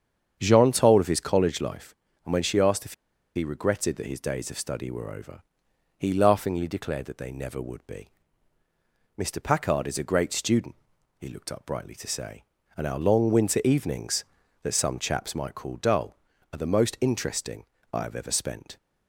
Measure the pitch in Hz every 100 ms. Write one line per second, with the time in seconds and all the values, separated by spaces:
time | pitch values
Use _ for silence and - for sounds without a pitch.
0 | _ _ _ _ 98 113 127 - 117 110
1 | 90 80 - 98 90 - 65 50 - _
2 | _ _ - 87 82 101 98 101 - -
3 | _ _ _ 87 78 73 98 101 85 73
4 | - 67 - 65 - - - 65 62 60
5 | 53 52 50 90 _ _ _ _ _ _
6 | 98 95 101 101 98 87 87 98 - 71
7 | 65 64 65 67 65 65 62 60 - 50
8 | 53 _ _ _ _ _ _ _ _ _
9 | _ - 95 - - 151 - 73 67 71
10 | 71 90 87 - - 117 - - _ _
11 | _ _ 67 58 - - - 65 50 -
12 | - - 55 52 _ _ _ - 76 67
13 | 87 113 113 113 107 - 127 143 90 64
14 | 53 - - _ _ _ 73 - 76 64
15 | - 69 - 80 69 - 67 64 113 95
16 | 50 _ _ _ _ 76 80 101 117 -
17 | 131 120 - - - 55 - _ _ 58
18 | 57 58 60 - - 57 - - _ _